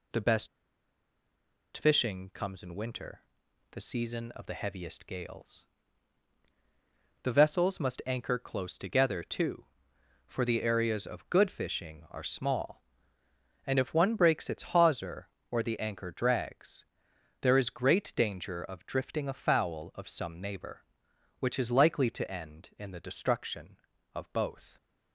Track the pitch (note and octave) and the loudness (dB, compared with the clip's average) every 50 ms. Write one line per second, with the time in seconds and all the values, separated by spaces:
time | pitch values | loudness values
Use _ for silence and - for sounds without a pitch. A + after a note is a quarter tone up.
0 | _ _ - A2+ G#2 A#2+ A2+ A2 - - _ _ _ _ _ _ _ _ _ _ | _ _ -4 0 2 4 4 4 2 -2 _ _ _ _ _ _ _ _ _ _
1 | _ _ _ _ _ _ _ _ _ _ _ _ _ _ - - - D3+ D3 - | _ _ _ _ _ _ _ _ _ _ _ _ _ _ -18 2 2 4 4 4
2 | - A2 F#2+ F#2 F#2 F#2+ _ - G#2+ G2 F#2+ - - F2+ E2+ F#2+ A2 A#2+ - - | 2 0 -4 -6 -10 -12 _ -6 -6 -6 -6 -8 -10 -10 -6 -4 -6 -6 -6 -8
3 | E2+ E2 - - _ _ _ _ _ _ _ _ _ _ - A#2 - - - A#2+ | -10 -12 -12 -14 _ _ _ _ _ _ _ _ _ _ -6 -4 -4 -2 0 -2
4 | A#2+ A#2 A#2+ A#2 A#2 A#2 - - G2+ - F2+ - - G2+ F#2+ F#2 F2 D#2 - - | -2 -2 -4 -6 -6 -8 -10 -12 -10 -10 -8 -4 -6 -6 -4 -6 -6 -6 -6 -8
5 | - - G2 F2+ E2+ - E2+ - - - - - - _ _ _ _ _ _ _ | -8 -10 -8 -8 -8 -10 -12 -14 -14 -14 -16 -16 -16 _ _ _ _ _ _ _
6 | _ _ _ _ _ _ _ _ _ _ _ _ _ _ _ _ _ _ _ _ | _ _ _ _ _ _ _ _ _ _ _ _ _ _ _ _ _ _ _ _
7 | _ _ _ _ - B2+ A#2 C#3 D3+ D3+ - F3+ F3 F#3+ F#3+ - D3+ C3 - - | _ _ _ _ -4 2 6 6 6 6 6 2 2 2 0 0 -2 -2 -2 -4
8 | - C3 B2+ B2+ - - B2+ A#2+ _ - - G#2 F#2 F2+ - - - F#2 - C3 | -6 -4 -6 -4 -2 -2 -4 -2 _ -4 -4 -4 -4 -4 -6 -8 -10 0 2 2
9 | C3+ B2+ G2+ F2 E2 _ - - E3+ D3 G2 - - _ _ _ _ _ _ _ | 2 4 0 -4 -4 _ -2 0 0 -2 -2 -6 -12 _ _ _ _ _ _ _
10 | _ _ _ _ _ _ - - B2+ A#2 A#2 A2+ - A#2 A#2 A#2 A#2 A#2 A2 G#2+ | _ _ _ _ _ _ -4 -2 0 2 2 2 2 2 2 2 2 2 0 -2
11 | - - - - - _ - F3+ G#3 - - - F#2+ E2+ - - F2+ D#2 D#2 D#2 | -4 -6 -8 -12 -6 _ 4 4 4 4 0 -6 -4 -4 -4 -6 -6 -8 -12 -14
12 | D#2+ - - D#2 F2+ - - - B2+ C#3 C3+ G2+ - - - _ _ _ _ _ | -16 -12 -10 -8 -6 -6 -6 -2 -2 -2 0 0 -2 -6 -10 _ _ _ _ _
13 | _ _ _ _ _ _ _ _ _ _ _ _ _ - C3+ C3+ B2+ - - D#3 | _ _ _ _ _ _ _ _ _ _ _ _ _ 0 2 2 2 2 4 4
14 | F3+ G#3+ A#3 G3+ F3+ E3 D#3+ - - - A#2 - - - - F3 E3+ E3 C#3+ - | 4 4 4 6 6 6 6 4 -2 -4 -4 -6 -6 2 6 6 6 6 6 2
15 | - F2+ D2+ - - _ _ _ _ _ - A#2 A2 A#2 A2+ - G#2+ A2 G2+ - | -6 -8 -8 -10 -12 _ _ _ _ _ -2 0 0 0 -2 -2 -4 -4 -4 -6
16 | - F2+ E2+ - A#2+ B2 B2 G#2 E2+ - - _ - - - - - _ _ _ | -8 -10 -4 0 2 2 2 2 0 -6 -10 _ -14 -14 -14 -14 -16 _ _ _
17 | _ _ _ _ _ _ _ _ - B2+ C3 C3+ B2+ - _ - B2 C3 E3 G3+ | _ _ _ _ _ _ _ _ 4 6 6 6 4 2 _ 2 4 4 4 4
18 | - - - - A#2 G#2+ G2 F#2+ - - F2+ F2 F2 - F#2+ F#2 _ - - C3 | 2 -2 0 0 0 0 0 -6 -6 -6 -6 -6 -6 -8 -8 -12 _ -2 -2 -2
19 | B2 - - D#3 D3 C#3 C3 - - - C#3 A#2+ G2+ F2 E2 D#2 D#2 - _ - | -2 0 -6 -4 -4 -4 -6 -2 0 2 2 4 2 0 -2 -6 -8 -8 _ -10
20 | F#2+ - - - F#2+ E2 E2 E2+ F#2+ G2+ G2+ F#2 - - - - _ _ _ _ | -10 -8 -6 -6 -6 -6 -6 -6 -6 -6 -6 -6 -8 -12 -12 -14 _ _ _ _
21 | _ _ _ _ _ _ _ _ - B2+ - - B2 A2 A#2+ B2+ D3 E3 - - | _ _ _ _ _ _ _ _ -2 0 0 0 0 4 6 6 6 6 4 2
22 | C3+ A#2 - - B2 - F#2+ F2+ E2 D#2 D2+ D#2+ - - _ - G#2+ G2 F#2 F2 | 0 0 0 -4 -6 -4 -4 -8 -8 -10 -14 -16 -18 -20 _ -10 -10 -8 -8 -8
23 | - F2+ - - - - A#2+ - - - - - D2+ F#2 G2 _ _ _ _ _ | -8 -8 -8 -2 0 0 0 0 -2 -10 -10 -10 -12 -16 -20 _ _ _ _ _
24 | _ _ _ E2 - _ _ A2+ G#2+ F2 - - - - - _ _ _ _ _ | _ _ _ -10 -10 _ _ -2 -2 -2 -4 -12 -20 -20 -20 _ _ _ _ _
25 | _ _ | _ _